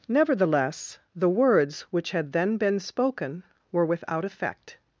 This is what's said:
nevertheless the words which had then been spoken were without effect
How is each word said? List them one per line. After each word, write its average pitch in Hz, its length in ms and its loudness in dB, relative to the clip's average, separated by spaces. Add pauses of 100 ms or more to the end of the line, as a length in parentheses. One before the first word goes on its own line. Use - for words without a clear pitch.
nevertheless 190 920 2 (160)
the 175 140 2
words 185 520 2 (100)
which 170 200 -2
had 156 200 -4
then 185 260 0
been 202 220 0
spoken 185 640 -4 (280)
were 170 140 2
without 165 400 -2
effect - 520 -10 (240)